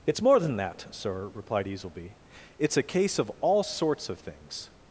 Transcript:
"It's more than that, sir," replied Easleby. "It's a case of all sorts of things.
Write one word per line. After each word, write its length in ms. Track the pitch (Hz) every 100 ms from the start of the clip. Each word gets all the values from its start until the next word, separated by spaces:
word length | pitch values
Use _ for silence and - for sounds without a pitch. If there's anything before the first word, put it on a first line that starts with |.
| -
"It's 140 | 151
more 180 | 233 269
than 180 | 165 107
that, 380 | 95 - -
sir," 320 | - 107 95 101
replied 400 | 95 98 107 98
Easleby. 480 | 98 92 87 87 - - - - -
"It's 180 | 151
a 60 | -
case 380 | - 185 196 -
of 100 | - -
all 240 | 160 208
sorts 460 | 190 - 160 147 -
of 120 | 90
things. 520 | - 78 73 - - - -